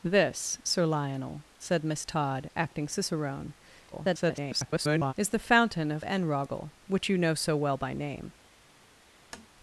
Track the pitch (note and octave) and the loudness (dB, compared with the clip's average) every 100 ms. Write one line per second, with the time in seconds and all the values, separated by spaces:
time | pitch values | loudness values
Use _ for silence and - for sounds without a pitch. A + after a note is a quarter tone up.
0 | F3 G3 D3 A#2+ - - - - E3 D#3 | 4 4 4 0 -6 -4 -2 2 2 2
1 | C#3+ C3+ C3 D3+ - - - E3+ D#3 D3+ | -2 -4 -6 -10 -14 -18 -2 0 0 -4
2 | - D#3+ C#3+ C3 - - D#3+ - D3 - | -2 0 0 -2 -4 -4 -4 -2 -4 -2
3 | F#3 D#3+ C#3+ C#3+ D3+ - - - - - | -2 -2 -2 -6 -10 -14 -20 -20 -14 -4
4 | E3+ F3 E3+ D3 C#3+ - - E3+ D3 D#3 | -2 2 0 0 -4 -4 -2 -2 2 2
5 | C#3 C3 G#3 A3+ - A#3 A#3 E3+ D3+ D3+ | 2 0 0 -2 4 6 6 0 -2 -2
6 | - G3 E3+ C#3+ C#3 - D3+ - - F#3+ | -2 0 0 0 -2 -6 -8 -16 -2 -2
7 | - F#3 E3 D#3 - D3+ C#3+ C3+ C3 C3+ | 2 4 4 2 2 2 2 0 -2 -4
8 | C#3+ - - - - - - - - - | -6 -6 -12 -16 -20 -20 -20 -20 -20 -20
9 | - - - - - - | -20 -20 -18 -18 -18 -20